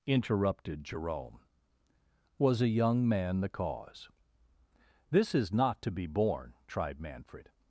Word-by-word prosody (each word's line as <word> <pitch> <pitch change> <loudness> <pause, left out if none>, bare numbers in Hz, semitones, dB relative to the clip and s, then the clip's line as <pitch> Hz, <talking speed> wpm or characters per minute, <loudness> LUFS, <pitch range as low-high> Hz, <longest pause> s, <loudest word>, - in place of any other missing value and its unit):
interrupted 100 - +1
Jerome; 80 +2 -7 1.0
"was 130 -4 +4
a 125 - +5
young 115 +2 +3
man 95 -4 +1
the 100 - -2
cause?" - - -7 1.0
"This 200 +3 +4
is 110 - +1
not 130 +4 +2
to - - -2
be 90 -2 -6
borne!" 75 - -1
tried 70 0 -5
Manfred. 75 -6 -14
100 Hz, 125 wpm, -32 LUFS, 80-120 Hz, 1.0 s, a